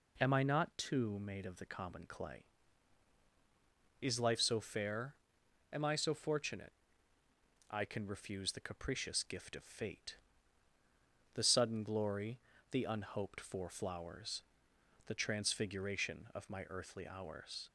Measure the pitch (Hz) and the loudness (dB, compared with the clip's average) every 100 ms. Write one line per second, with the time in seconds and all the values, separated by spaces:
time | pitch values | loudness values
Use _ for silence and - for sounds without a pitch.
0 | _ - 131 135 139 143 170 - - 139 | _ 2 6 6 6 4 2 -2 0 2
1 | 110 101 101 98 92 90 95 - 90 85 | 2 0 -4 -4 -6 -8 -10 -6 -6 -8
2 | 85 - 82 58 - _ _ _ _ _ | -12 -8 -8 -8 -16 _ _ _ _ _
3 | _ _ _ _ _ _ _ _ _ _ | _ _ _ _ _ _ _ _ _ _
4 | 139 120 120 113 - 113 - 107 104 107 | 0 4 4 4 4 2 2 -2 0 -2
5 | 135 - _ _ _ _ _ 147 151 151 | -4 -10 _ _ _ _ _ -2 0 2
6 | - 151 - 151 - 95 - _ _ _ | 2 0 0 0 0 -6 -10 _ _ _
7 | _ _ _ _ _ _ - 107 107 117 | _ _ _ _ _ _ -6 -2 0 -2
8 | 101 101 - 98 95 - - 110 - 131 | -4 -6 -4 -2 -2 -4 -10 -6 -2 -2
9 | - - - 90 - - - - 104 - | 0 -2 -2 -8 -8 -12 -12 -4 -4 -4
10 | - - _ _ _ _ _ _ _ _ | -12 -14 _ _ _ _ _ _ _ _
11 | _ _ _ - 113 131 117 113 104 107 | _ _ _ 2 8 8 8 4 0 2
12 | 104 101 107 127 - - _ 131 87 110 | 2 0 -4 -6 -14 -20 _ 0 2 -2
13 | 101 - 98 - - 95 87 - 98 87 | -2 -2 -2 -6 -6 -4 -4 -4 -4 -2
14 | 85 - 110 - - _ _ _ _ - | -6 -8 -6 -8 -8 _ _ _ _ -20
15 | - 110 - 107 104 - 104 98 98 98 | -8 -2 2 2 2 2 0 0 0 0
16 | - 82 110 - - 98 - 92 87 - | -2 -4 -8 -8 -6 -8 -6 -6 -6 -8
17 | 87 95 92 76 - - - | -8 -8 -8 -8 -8 -10 -8